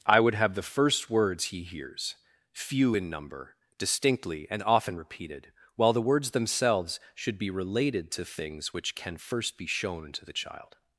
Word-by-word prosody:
I 110 - +9
would 115 -1 +5
have 105 -3 +3
the - - -3
first 140 -1 +3
words 105 -7 +2
he 90 -3 -6
hears 85 - -7 0.4
few 135 -4 +2
in 90 -5 -1
number, 75 -3 -11 0.2
distinctly 85 - +1
and 105 -1 -4
often 110 -6 +3
repeated, 80 -2 -12 0.2
while 115 +1 +6
the 120 - +2
words 135 +1 +2
themselves 115 -7 +2
should - - -4
be 100 0 -3
related 95 - -1
to - - -3
things 75 -1 -7
which - - -3
can 90 -3 -8
first 115 +6 -4
be - - -11
shown 80 -4 -3
to - - -7
the - - -15
child. - - -7
105 Hz, 175 wpm, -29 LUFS, 85-120 Hz, 0.4 s, I